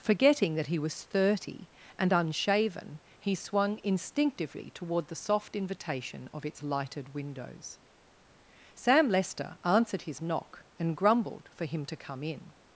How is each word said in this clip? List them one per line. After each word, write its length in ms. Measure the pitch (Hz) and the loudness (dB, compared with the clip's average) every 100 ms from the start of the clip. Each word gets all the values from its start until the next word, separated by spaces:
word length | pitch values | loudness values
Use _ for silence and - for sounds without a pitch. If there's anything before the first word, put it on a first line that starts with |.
Forgetting 540 | - 196 269 294 175 | 2 6 6 6 2
that 100 | 156 | 0
he 140 | 143 165 | 0 0
was 260 | 156 - | -2 -6
thirty 640 | - 196 190 208 - - 185 - - - | -2 2 4 2 -4 -12 -16 -20 -20 -2
and 120 | 180 | 2
unshaven, 880 | 180 160 156 - 202 220 175 - 151 - - | 4 2 -2 2 2 2 -4 -12 -16 -18 -6
he 160 | 202 | -2
swung 440 | 190 - 202 202 214 | -2 0 0 2 0
instinctively 880 | 202 185 - - 294 - 156 - - | 0 0 0 0 0 0 -6 -6 -12
toward 380 | - 170 170 156 | -10 -2 -2 -2
the 60 | |
soft 400 | 165 - 208 - | -10 0 0 0
invitation 720 | 208 190 190 - 135 - 139 127 | -6 -4 -6 -6 -6 -6 -12 -12
of 100 | 156 | -8
its 200 | 151 - | -8 -6
lighted 500 | 147 139 139 147 135 | -4 -4 -4 -8 -8
windows. 640 | 139 143 135 - 180 - - _ _ _ _ _ - - - - | -8 -8 -10 -12 -12 -16 -18 _ _ _ _ _ -20 -20 -20 -20
Sam 360 | - - 277 285 | -2 4 6 6
Lester 500 | 190 185 - - - | 4 2 -6 -8 -4
answered 400 | 175 202 233 180 | 4 4 4 -2
his 160 | - 135 | -6 -6
knock 460 | 165 165 - - - - | -2 -2 -4 -20 -20 -2
and 180 | 165 156 | -2 4
grumbled 540 | 202 240 165 - - | 4 4 0 -8 -14
for 120 | - | -8
him 200 | 156 156 | -4 -4
to 100 | 143 | -6
come 280 | 156 - 131 | -10 -8 -6
in. 280 | 151 131 - - - | -6 -8 -12 -20 -20